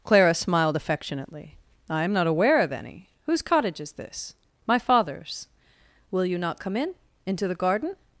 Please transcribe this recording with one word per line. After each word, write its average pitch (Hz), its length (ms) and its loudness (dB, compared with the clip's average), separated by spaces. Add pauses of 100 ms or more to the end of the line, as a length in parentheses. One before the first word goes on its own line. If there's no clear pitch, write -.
Clara 190 300 6
smiled 160 420 0
affectionately. 151 800 -6 (320)
"I 160 140 -2
am 185 100 -2
not 175 140 2
aware 202 320 4
of 160 120 0
any. 120 380 -12 (160)
Whose 320 160 -2
cottage 247 380 0
is 147 140 -12
this?" - 420 -14 (320)
"My 233 120 2
father's. 202 680 0 (640)
Will 185 160 0
you 180 120 -2
not 175 220 -4
come 190 160 -6
in? 320 200 -4 (300)
into 190 220 -2
the 180 80 -2
garden?" 214 400 -2 (240)